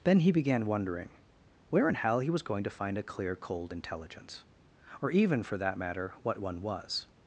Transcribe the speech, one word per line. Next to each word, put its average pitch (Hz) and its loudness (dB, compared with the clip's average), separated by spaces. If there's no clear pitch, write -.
Then 180 8
he 180 8
began 135 2
wondering 95 -2
where 240 4
in 190 2
hell 113 2
he 139 0
was 165 -2
going 101 -2
to 110 -2
find 98 -6
a 104 -6
clear, 92 -4
cold 87 -6
intelligence. - -12
Or 135 -2
even, 170 4
for 101 -4
that 95 -2
matter, 92 -4
what 110 -2
one 90 -6
was. 95 -6